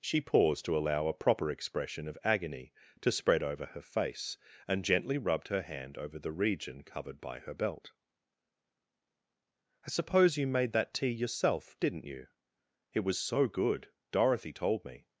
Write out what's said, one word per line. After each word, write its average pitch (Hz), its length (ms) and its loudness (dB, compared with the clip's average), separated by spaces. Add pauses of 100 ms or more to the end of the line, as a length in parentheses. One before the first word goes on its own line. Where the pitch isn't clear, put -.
She - 160 0
paused 87 460 4
to 82 100 0
allow 76 320 0
a 80 60 0
proper 80 380 2
expression 73 560 -6
of 76 160 -10
agony 82 500 -2 (280)
to 123 100 2
spread 82 320 4
over 71 240 -4
her - 140 -12
face, - 540 -4 (320)
and 95 160 0
gently 113 360 2
rubbed 85 300 -2
her 98 120 0
hand 69 360 -10
over 73 200 -8
the 78 140 -4
region 80 500 -2
covered 71 400 -12
by 62 180 -8
her 73 140 -10
belt. 90 380 -4 (1900)
"I - 40 -12
suppose 180 480 4
you 139 100 0
made 127 260 0
that - 220 0
tea 131 160 0
yourself, 117 680 0
didn't 87 260 -2
you? 67 220 -10 (640)
It 113 100 0
was 95 180 0
so 127 280 2
good, 104 420 0 (220)
Dorothy 113 400 2
told 92 320 -2
me." 65 220 -14 (140)